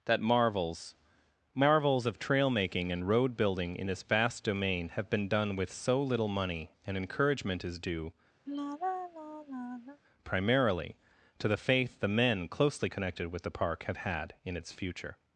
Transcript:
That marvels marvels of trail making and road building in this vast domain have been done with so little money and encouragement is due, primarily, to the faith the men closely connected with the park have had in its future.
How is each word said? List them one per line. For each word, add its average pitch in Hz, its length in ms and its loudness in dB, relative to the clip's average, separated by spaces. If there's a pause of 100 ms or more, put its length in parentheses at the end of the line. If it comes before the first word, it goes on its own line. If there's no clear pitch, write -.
That 113 160 2
marvels 107 720 2 (580)
marvels 139 540 4
of 110 100 -2
trail 139 320 2
making 92 420 2
and 90 160 0
road 120 300 4
building 92 380 0
in 92 120 -4
this 95 160 -4
vast 113 420 2
domain 95 460 0
have - 200 -6
been 104 180 2
done 104 280 0
with 95 140 -2
so 131 320 0
little 117 260 0
money 92 420 -2 (160)
and 98 100 -4
encouragement 95 680 0
is 85 140 -6
due, 82 340 -4 (2000)
primarily, 101 720 0 (440)
to - 80 -2
the 107 80 4
faith 127 420 0
the 101 100 0
men 104 400 2
closely 143 420 0
connected 90 420 -4
with 87 100 -6
the 104 80 -4
park 85 340 -2
have 98 140 -4
had 80 380 -4 (100)
in 90 140 -6
its 80 140 -10
future. 85 440 -8 (200)